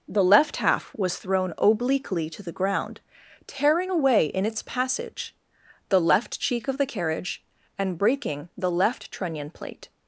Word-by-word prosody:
The 195 0 +2
left 205 +11 +6
half - - +1
was 185 -4 -1
thrown 185 -2 -1
obliquely 220 - +1
to 205 - -10
the 170 - -6
ground, 190 +4 -2 0.5
tearing 305 +7 +1
away 270 - +4
in 190 +6 -2
its 220 0 -2
passage 255 +1 -2 0.5
the 190 -2 +5
left 180 +7 +2
cheek 240 0 -2
of 270 0 -1
the 280 - +2
carriage, 180 -8 -4 0.3
and 190 -3 -2
breaking 190 - 0
the 180 -1 -1
left 190 +8 0
trunnion 160 -6 -5
plate. - - -12
200 Hz, 155 wpm, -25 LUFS, 180-255 Hz, 0.5 s, left